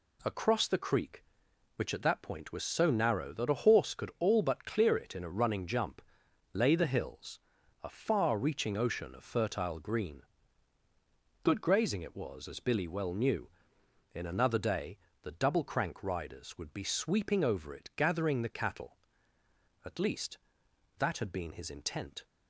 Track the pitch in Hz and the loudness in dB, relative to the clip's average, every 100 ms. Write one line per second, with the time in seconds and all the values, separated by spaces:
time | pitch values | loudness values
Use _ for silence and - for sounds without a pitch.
0 | _ _ 120 - - 220 - 185 - 131 | _ _ -6 -2 0 2 2 -2 2 0
1 | 76 - _ _ _ _ _ - 107 - | 0 -12 _ _ _ _ _ -6 -4 0
2 | 135 - - 87 78 87 - - 170 113 | 0 0 -4 -8 -6 -6 -4 2 4 4
3 | 117 98 69 87 127 139 220 220 - - | 2 2 -2 -4 -2 4 8 8 6 -6
4 | - - 180 226 143 123 - - 226 127 | -8 0 4 4 4 -2 -2 2 4 4
5 | - 92 87 92 117 104 87 120 92 - | -2 -6 -4 0 2 2 0 -2 -2 -6
6 | - _ _ _ _ 92 127 160 156 127 | -20 _ _ _ _ 2 4 4 4 2
7 | 71 57 - - _ _ _ _ 80 - | 0 -8 -16 -16 _ _ _ _ -12 -10
8 | - 214 165 107 139 - 110 101 120 - | 0 2 4 2 0 0 -2 0 0 0
9 | 67 65 - 120 110 - 90 80 80 113 | -6 -12 -4 0 0 0 -2 -4 -2 -2
10 | 90 69 _ _ _ _ _ _ _ _ | -2 -8 _ _ _ _ _ _ _ _
11 | _ _ _ _ - 156 - 202 208 98 | _ _ _ _ 0 2 2 2 2 -4
12 | 76 95 73 67 - 82 - 110 87 95 | -6 -8 -10 -10 -12 -6 0 0 0 -4
13 | 92 92 131 87 60 _ _ _ _ _ | -4 0 0 0 -6 _ _ _ _ _
14 | _ 85 87 95 127 113 107 90 73 98 | _ -8 -4 0 2 2 0 -2 -4 -14
15 | _ _ 90 80 135 170 - 131 92 - | _ _ -14 -2 0 0 0 -2 -2 -4
16 | 98 87 71 67 - - 78 101 95 - | -4 -4 -4 -12 -14 -12 -10 -8 -4 -4
17 | - 208 208 202 139 98 73 73 - - | 0 -2 0 0 2 0 -4 -12 -14 0
18 | 151 165 160 131 117 - 107 - - _ | 0 2 0 0 -2 -2 -4 -4 -14 _
19 | _ _ _ _ _ _ _ _ 82 - | _ _ _ _ _ _ _ _ -10 -2
20 | 190 - - - _ _ _ _ _ _ | -2 -2 -8 -12 _ _ _ _ _ _
21 | 143 - 101 92 82 - 85 71 - 160 | -2 -2 -4 -4 -6 -8 -10 -8 -6 -6
22 | 71 - - _ | -8 -14 -20 _